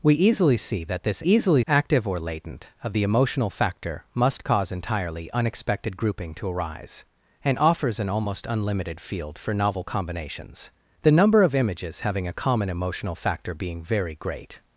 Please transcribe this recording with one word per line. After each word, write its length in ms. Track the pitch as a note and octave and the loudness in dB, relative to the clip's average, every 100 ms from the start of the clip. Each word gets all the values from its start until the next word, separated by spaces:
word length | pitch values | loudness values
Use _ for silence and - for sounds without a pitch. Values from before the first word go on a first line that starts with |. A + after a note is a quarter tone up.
We 120 | D3+ | 4
easily 420 | D3+ G3 A3 E3+ A#2+ | 6 4 6 4 4
see 260 | - F#2+ | 0 -2
that 180 | D#2+ F#2 | -4 -4
this 180 | A2 G2 | -2 0
easily, 420 | E3+ A3 G3 C#3+ A#2 | 4 4 6 4 4
active 360 | C#3+ - C#3 | 2 4 0
or 140 | G#2 F2+ | 2 -4
latent, 480 | E2 D#2+ - - - _ | -4 -6 -10 -14 -16 _
of 100 | A#2 | -4
the 120 | G#2 | 0
emotional 440 | G2+ A2 C3+ - G#2 | 2 4 2 2 -2
factor, 540 | - G2+ - - D2+ _ | 0 -2 -2 -8 -8 _
must 300 | A#2+ B2+ - | 0 0 0
cause 300 | - A2 F#2+ | 0 0 0
entirely 580 | F#2 - G#2+ F2 E2 E2 | -6 -4 -4 -2 -6 -4
unexpected 640 | A#2+ A#2 - - G#2 A2+ | -2 -2 -2 -2 -2 -4
grouping 400 | F#2+ A2 - E2 | -2 -2 -2 -8
to 140 | D#2+ G2 | -6 -4
arise, 560 | F2+ D#2+ D#2 - - - _ _ _ | -4 -4 -8 -10 -10 -12 _ _ _
and 120 | C#3+ B2+ | -2 2
offers 440 | D#3 E3+ C3+ G#2+ | 2 4 0 0
an 80 | G2 | -2
almost 360 | G#2 G#2 G2 - | -2 -2 -4 -4
unlimited 500 | A2+ G#2 G2+ F2 D#2 | -2 0 -2 -4 -8
field 400 | - F#2+ D2+ D2+ | -8 -6 -6 -8
for 160 | - | -4
novel 300 | G#2 G#2 F#2+ | 0 0 0
combinations, 880 | - G#2 E2+ F2 F2+ - - - - _ _ _ | -4 -4 -4 -6 -8 -12 -12 -14 -14 _ _ _
the 100 | D#3 | 4
number 300 | D#3 G#3 G#3+ | 6 6 6
of 120 | F3+ | 6
images 460 | C3+ A#2 F2 E2+ - | 4 0 -2 -6 -4
having 260 | G#2+ G2 F2+ | -2 -2 -4
a 60 | |
common 360 | - C3+ A#2 G2 | -2 0 0 0
emotional 460 | F2 F2+ F2+ G2+ | -2 -2 -2 -6
factor 400 | E2+ G#2 E2 - | -2 -2 -2 -6
being 260 | D#2+ F2+ E2+ | -6 -6 -6
very 360 | E2 A2 F2 D#2 | -2 -2 -2 -4
great. 420 | F#2 D2+ - - _ | -8 -8 -12 -20 _